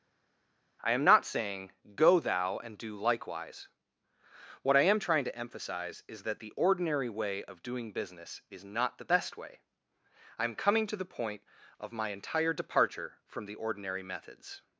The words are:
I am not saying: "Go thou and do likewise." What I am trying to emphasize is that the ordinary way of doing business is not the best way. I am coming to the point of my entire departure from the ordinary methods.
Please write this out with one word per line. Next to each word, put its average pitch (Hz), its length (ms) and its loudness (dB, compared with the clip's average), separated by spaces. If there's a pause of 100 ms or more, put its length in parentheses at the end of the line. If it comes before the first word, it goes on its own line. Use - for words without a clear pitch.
(840)
I 117 100 2
am 131 120 2
not 190 220 8
saying: 98 460 -4 (220)
"Go 165 260 8
thou 95 360 0
and 113 220 -10
do 107 200 -8
likewise." 92 720 -2 (960)
What 135 160 6
I - 20 10
am 202 180 6
trying 156 260 2
to 120 140 -4
emphasize 90 720 -6
is 104 140 -12
that 107 160 -2
the 107 180 -12
ordinary 160 540 2
way 101 340 -2
of 90 160 -14
doing 120 320 -6
business 90 560 -6
is 95 160 -12
not 113 320 -2
the 120 80 -14
best 180 320 0
way. - 240 -12 (760)
I 113 60 0
am 117 100 -2
coming 220 320 2
to 208 100 -4
the 175 140 -8
point 107 320 -6 (360)
of 104 140 -10
my 110 160 -2
entire 160 460 -2
departure 120 720 0
from 113 180 -6
the 104 120 -8
ordinary 98 460 -4
methods. 82 600 -12 (160)